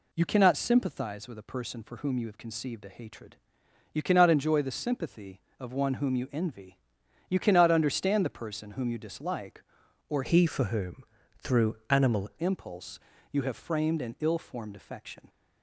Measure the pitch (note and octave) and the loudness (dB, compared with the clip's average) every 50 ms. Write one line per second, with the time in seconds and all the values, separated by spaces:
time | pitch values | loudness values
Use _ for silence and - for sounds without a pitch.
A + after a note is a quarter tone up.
0 | _ _ _ D#3+ E3+ - - G#3 G3+ F#3 D3+ - - - A#3+ B3 - D#3 - - | _ _ _ -2 -2 2 4 6 6 6 4 2 0 2 2 2 2 0 -6 -6
1 | B2 G#2+ G2+ G#2 - - A#2 G#2+ G#2+ - - B2+ A#2 - - A#2 A2 - A#2 - | -6 -6 -6 -10 -12 -12 -12 -12 -12 -8 -8 -8 -8 -8 -10 -12 -12 -12 -12 -6
2 | - C#3+ C3 B2 A#2 A2 G2+ - - A#2 - - - C3 A#2 G#2 G2+ F#2+ - - | -4 -2 -2 -2 -4 -6 -8 -10 -12 -10 -10 -8 -8 -8 -10 -10 -12 -16 -14 -14
3 | A#2 G#2+ - - A#2 G#2 - _ _ _ _ _ _ _ _ _ _ _ _ D3+ | -14 -14 -14 -18 -20 -20 -20 _ _ _ _ _ _ _ _ _ _ _ _ -6
4 | - - F#3 F3+ F3+ E3+ D#3+ D3 B2+ D#3 D#3 D3 C#3 C3 - - - A#3+ B3 - | 2 4 6 8 8 8 6 4 4 2 2 2 0 -2 -6 -6 -4 -4 -2 -2
5 | F3 - - - G2+ G2 F#2+ - _ _ _ _ C3 A#2 B2+ C3+ C#3 C#3 C3 G2 | -4 -8 -8 -12 -14 -14 -14 -16 _ _ _ _ -10 -6 -4 -2 -2 0 0 0
6 | C#3+ C3+ B2+ B2 B2+ - - D3 F#3 E3+ - G2+ F#2+ F#2 - _ _ _ _ _ | 0 0 0 -2 -4 -4 -6 -4 -4 -4 -6 -8 -16 -18 -20 _ _ _ _ _
7 | _ _ _ _ _ _ F3+ F3+ - A3 F#3+ F3 F3 E3 E3 D#3+ D#3 D3 - - | _ _ _ _ _ _ -2 2 4 6 6 8 6 6 6 4 4 2 0 0
8 | - F#3+ G#3 G#3+ F#3 B2+ _ - A#2+ G#2+ G2+ - G#2+ G#2 G#2 C3 B2+ A#2+ A#2 A2+ | 0 0 2 2 0 0 _ -6 -10 -8 -8 -10 -14 -10 -6 -4 -4 -4 -4 -4
9 | A2 A#2 - - C#3+ F3 F3+ B2 G2+ G2 _ - _ _ _ _ _ _ _ _ | -8 -12 -14 -8 -6 -6 -6 -6 -8 -12 _ -20 _ _ _ _ _ _ _ _
10 | _ _ D3+ C#3 C3 - E3 F3 F3 D#3 - - B2 F#2 A#2 G#2+ F#2 F2+ - - | _ _ -4 -2 0 4 4 4 4 4 0 -2 -2 -2 -2 -4 -4 -6 -10 -14
11 | - _ _ _ _ _ _ _ - - B2+ A#2+ A2+ G#2+ G#2 - _ _ C3+ C#3 | -20 _ _ _ _ _ _ _ -4 2 4 4 4 2 0 -6 _ _ 2 2
12 | C#3 B2+ A2+ G2+ F#2+ A#2 _ _ E3 F#3 G3 - - G2+ F2+ F2+ - - - - | 4 2 2 0 -2 -4 _ _ -2 -2 -2 -4 -6 -12 -12 -12 -14 -14 -16 -18
13 | _ _ _ _ _ _ - C#3+ B2+ C3 A#2 - - - E3 D3+ D#3 D#3 E3 D#3 | _ _ _ _ _ _ -4 -2 -2 -2 -6 -8 -4 -4 -2 0 2 0 0 0
14 | C3 A2+ A#2 _ D3+ D#3 E3+ E3 - - - A#2+ A2 G#2+ G2+ G2 - _ B2+ G#2+ | -2 -6 -6 _ -2 0 0 -2 -4 -8 -10 -10 -8 -8 -12 -14 -12 _ -14 -12
15 | _ - - - - - _ _ _ _ _ _ | _ -16 -18 -18 -20 -20 _ _ _ _ _ _